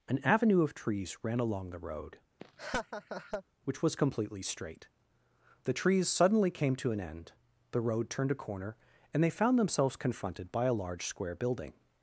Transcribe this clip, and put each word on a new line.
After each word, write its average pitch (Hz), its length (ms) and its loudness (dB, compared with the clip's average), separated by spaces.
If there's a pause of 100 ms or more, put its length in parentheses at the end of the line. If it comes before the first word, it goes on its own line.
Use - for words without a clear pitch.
An 135 180 0
avenue 202 360 6
of 151 120 2
trees 101 500 -4
ran 117 160 0
along 101 300 -2
the 87 100 -10
road, 78 400 -10 (1500)
which - 180 -4
was 160 120 2
completely 110 480 -2
straight. - 440 -10 (800)
The 131 80 0
trees 185 360 2
suddenly 196 400 4
came 139 280 0
to 127 160 -2
an 104 80 -2
end; 82 320 -10 (400)
the 120 80 0
road 113 280 0
turned 135 220 -2
a 135 100 -2
corner, 101 360 -8 (360)
and 151 100 4
they 165 60 4
found 247 300 4
themselves 143 380 2
confronted 98 540 -4
by 120 140 0
a 131 80 4
large 90 340 -4
square 87 280 -6
building. 113 380 -4 (300)